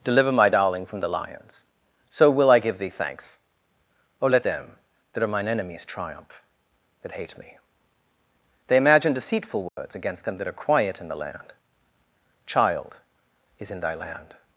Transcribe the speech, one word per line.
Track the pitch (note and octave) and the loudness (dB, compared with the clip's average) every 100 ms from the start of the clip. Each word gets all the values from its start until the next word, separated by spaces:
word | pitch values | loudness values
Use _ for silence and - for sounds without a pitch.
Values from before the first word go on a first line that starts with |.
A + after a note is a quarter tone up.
"Deliver | - B2 C3+ | 4 4 4
my | B2+ G#2 | 4 6
darling | G2+ G2 F2+ F2+ | 6 2 0 -8
from | G#2 | -6
the | F2 | -4
lions, | F2 - - - - _ _ _ _ _ | -4 -6 -14 -20 -20 _ _ _ _ _
so | - D3 | 4 4
will | C3+ C3+ | 6 6
I | A#2+ | 6
give | A2 G2 | 4 -4
thee | F#2+ | -8
thanks. | - D2+ C2+ - - _ _ _ _ _ _ _ _ | -6 -8 -8 -18 -20 _ _ _ _ _ _ _ _
"O | C3+ | 2
let | B2+ | 2
them | G2+ D2+ C2 - _ _ _ | 2 -6 -10 -20 _ _ _
that | A2 | -4
are | G#2+ | -2
mine | G#2 G#2 | -2 -2
enemies | A2+ F2+ E2+ | -4 -6 -12
triumph | - - E2+ D2+ - - _ _ _ _ _ _ | -14 -10 -10 -12 -20 -20 _ _ _ _ _ _
that | - F#2+ | -14 -12
hate | E2 - | -14 -16
me. | - - _ _ _ _ _ _ _ _ _ _ - | -20 -20 _ _ _ _ _ _ _ _ _ _ 2
"They | C3 | 4
imagine | C#3 D3+ D#3 | 6 6 4
deceitful | C3 - A3 - G#2+ | -2 -2 -6 -4 -6
words | F2+ - C#2 | -6 -12 -12
against | G2 G2+ F2+ | -8 -8 -8
them | - F#2+ | -10 -6
that | F#2 | -8
are | - - | -6 0
quiet | D3 G2+ F#2 | 2 2 -6
in | E2 | -10
the | D2+ | -8
land. | D2 D#2 - - _ _ _ _ _ _ _ _ - | -8 -12 -20 -20 _ _ _ _ _ _ _ _ -4
"Child | C3+ A2 D#2 - - _ _ _ _ _ _ | 0 0 0 -8 -20 _ _ _ _ _ _
is | G#2 | -12
in | F#2+ | -8
thy | E2 | -6
land. | E2 E2+ D#2+ - - _ | -6 -10 -14 -18 -20 _